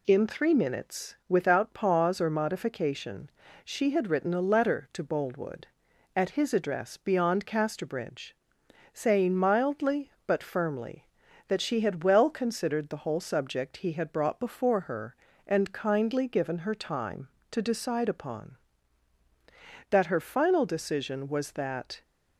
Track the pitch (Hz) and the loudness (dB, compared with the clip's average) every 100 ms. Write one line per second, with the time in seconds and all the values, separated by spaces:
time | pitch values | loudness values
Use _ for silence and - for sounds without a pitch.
0 | - 196 220 - 311 294 135 113 - - | 6 4 4 0 2 4 2 -2 -8 -12
1 | - - _ 180 185 180 220 - 202 165 | -14 -18 _ 2 6 4 2 -2 2 4
2 | 170 185 165 156 156 185 233 - 156 139 | 2 2 -2 0 -2 -2 -4 -2 -2 -2
3 | - 98 139 _ - - - - 277 302 | -8 -10 -14 _ -20 -20 -14 -2 0 0
4 | 214 151 175 175 185 220 233 139 - - | 0 0 0 -2 2 4 4 0 -4 -10
5 | 147 151 135 127 - - - _ _ _ | -4 -4 -4 -8 -12 -12 -18 _ _ _
6 | _ - 185 - 294 220 147 127 123 - | _ -2 0 0 0 0 -2 -6 -8 -10
7 | - 185 175 185 - 220 220 - 147 135 | 0 2 2 0 -2 -2 -2 -4 -8 -8
8 | 113 - - _ _ _ _ - - - | -8 -12 -18 _ _ _ _ -20 -20 -2
9 | 240 202 185 185 190 214 269 285 277 285 | 2 4 4 4 4 4 2 0 -2 -2
10 | 277 _ - 170 - 185 165 135 117 - | -6 _ -2 -2 0 -2 -2 -4 -10 -14
11 | _ _ _ - _ 190 - 226 214 180 | _ _ _ -20 _ -2 0 0 0 2
12 | 185 202 294 - 240 220 165 147 151 147 | 6 6 6 2 -4 -2 -2 -2 -4 -6
13 | 165 160 - 160 135 131 135 - 180 156 | -2 -4 0 -2 -2 -6 -6 -6 -6 -4
14 | 160 156 147 - 240 - 247 214 170 113 | -4 0 -2 -2 -8 -2 0 0 -2 -8
15 | 110 _ _ _ - 196 196 - 220 208 | -8 _ _ _ -2 0 0 -2 0 2
16 | 220 262 262 190 165 175 180 214 - 143 | 2 0 0 0 0 -2 -4 -6 -4 -4
17 | 107 - 135 _ _ 240 214 226 - 233 | -4 -8 -14 _ _ -4 -2 -4 -2 -2
18 | 233 - 139 110 - - _ _ _ _ | -2 -4 -8 -10 -12 -20 _ _ _ _
19 | _ _ _ _ _ - - - - 196 | _ _ _ _ _ -20 -20 -20 2 2
20 | 165 175 - 254 330 359 226 160 - 147 | 4 -2 0 0 4 4 2 -4 -2 -4
21 | 131 135 139 147 139 - 135 131 - - | -4 -8 -4 -4 -4 -6 -6 -6 -8 -18
22 | _ _ _ | _ _ _